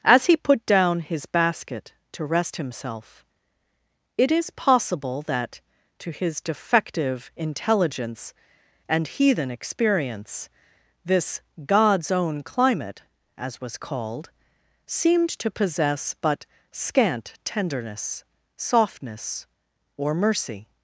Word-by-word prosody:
As 255 +2 +9
he 345 - +8
put 280 -6 +3
down 180 -4 +5
his 155 -2 -5
basket 165 -9 -1 0.2
to 155 - -5
rest 170 +3 0
himself, 125 -5 -8 0.9
it 260 +4 +4
is 330 +1 +2
possible 180 - +2
that, 125 -6 -4 0.4
to 170 - -7
his 165 0 -3
defective 160 - 0
intelligence 155 - -1 0.5
and 160 0 +2
heathen 235 - +2
experience, 135 - -2 0.6
this 185 -2 0 0.2
"God's 200 -3 +4
own 165 -6 0
climate," 250 - +1 0.4
as 125 0 -7
was 125 -3 -8
called, 120 +2 -7 0.6
seemed 340 0 +3
to 225 - -3
possess 155 -8 0
but 150 -2 0 0.3
scant - - +1
tenderness, 130 - -4 0.3
softness, 150 - -1 0.5
or 145 +2 -1
mercy. 160 - -1
165 Hz, 105 wpm, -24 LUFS, 130-210 Hz, 0.9 s, As